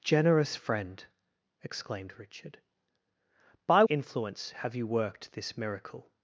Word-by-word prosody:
"Generous 155 -1 +5
friend!" 100 -5 -4 0.6
exclaimed 95 -2 -9
Richard: - - -17 1.1
"by 205 - +9
influence 125 - -3
have 125 0 -7
you 120 -1 -3
worked 110 -3 -3
this - - -8
miracle?" 105 -4 -8
115 Hz, 105 wpm, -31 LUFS, 100-145 Hz, 1.1 s, by